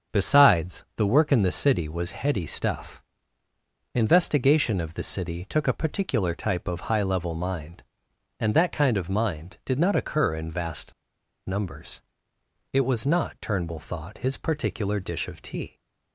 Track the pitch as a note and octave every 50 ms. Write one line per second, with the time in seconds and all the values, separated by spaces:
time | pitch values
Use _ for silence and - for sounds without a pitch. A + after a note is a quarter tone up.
0 | _ _ - G2+ - - - C#3+ C#3+ B2 F#2 E2 E2+ F2+ - - - _ _ -
1 | G#2+ G2+ A2+ D3 D#3 - C#3+ A#2 G2 F#2 - - - C#3+ B2 F#2 D#2+ D2+ D#2+ E2+
2 | F2 F2+ - - - D3 C3+ G#2 E2 - - - - A2 F2 - - - - -
3 | _ _ _ _ _ _ _ _ _ _ _ _ _ _ _ _ _ _ _ B2
4 | A2+ G#2+ D#3+ F3+ E3+ - - C3 A#2 C3 D3+ D#3 - - A2 F2+ E2 D#2 - -
5 | E2+ - - G2 F2 F2 E2 E2+ F#2 _ - D#3 - - B2 - - D3+ - -
6 | F#3+ - - A2+ F#2+ F2 E2+ - - A2 F#2+ E2+ _ F#2 F2 E2+ - - A2 G#2+
7 | G2+ F#2+ F#2+ F#2 E2+ E2+ E2 E2 F2 F#2 F#2 E2 D2 D#2 F2 - - _ _ _
8 | _ _ _ _ _ _ _ _ A2+ A2 G#2+ D3+ F3+ F3 - - D3 C3 A#2 G2
9 | E2+ F2 F#2+ G#2 A#2 G2+ E2 D2+ D#2 F#2 - _ _ - B2+ C3 D#3+ G3 F#3+ C#3+
10 | - - - D#3 C3 F2 D#2+ D#2+ D#2+ D#2+ D#2+ F2+ E2+ E2 D#2+ - - - - _
11 | _ _ _ _ _ _ _ _ _ G2+ F#2+ G#2 G#2 E2+ D2+ D2+ - - - -
12 | _ _ _ _ _ _ _ _ _ _ _ _ _ _ - C3 B2 B2+ B2+ A2
13 | - C#3 E3 F3 A#2+ E2 - _ - - G#2+ F#2+ F2 E2 - - - - F2+ E2
14 | E2 F2+ - - - C3 C3+ - - - D#3 - - - - - G#2 G2 G#2 G#2
15 | F2+ - E2+ D#2 - - F2+ - - - - F2+ - - _ _ _ _ _ _
16 | _ _